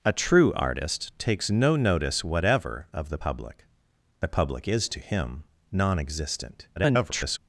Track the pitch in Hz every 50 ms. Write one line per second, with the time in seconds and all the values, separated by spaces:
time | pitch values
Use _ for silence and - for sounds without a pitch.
0 | _ 110 104 - - - 175 180 165 107 - - 69 64 62 65 67 82 - -
1 | - - _ - - 120 107 92 - - 104 113 127 147 160 147 127 104 90 80
2 | 73 67 67 - - 82 82 85 82 101 131 127 - 64 57 60 - _ - -
3 | 73 73 80 76 - 82 65 62 55 55 - _ _ _ _ _ _ _ _ _
4 | _ _ _ _ - - - - 85 69 65 62 - - 110 117 110 - - 78
5 | - - 107 98 69 60 64 76 - _ _ _ _ _ - 92 98 98 95 80
6 | 71 69 73 80 76 - - - 64 60 - - - _ _ 82 90 147 127 123
7 | 120 - - - - - - - _